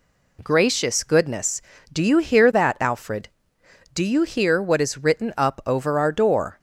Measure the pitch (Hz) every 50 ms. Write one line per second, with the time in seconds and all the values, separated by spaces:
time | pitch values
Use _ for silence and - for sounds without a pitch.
0 | _ _ _ _ _ _ _ - - - 151 160 180 247 - - - 127 - -
1 | - - 156 160 170 147 120 101 - - - - _ - - - _ _ - 160
2 | 170 214 285 330 320 - 247 220 226 247 233 208 175 135 120 - 127 123 120 -
3 | - - 107 104 98 - _ _ _ _ _ _ _ _ _ _ _ _ _ -
4 | 180 202 240 294 339 320 - 254 202 170 160 180 202 180 160 151 147 139 - 139
5 | 139 156 160 _ 226 233 - - 139 135 - - - - 127 131 135 147 147 147
6 | 147 156 151 214 220 214 160 110 78 - - _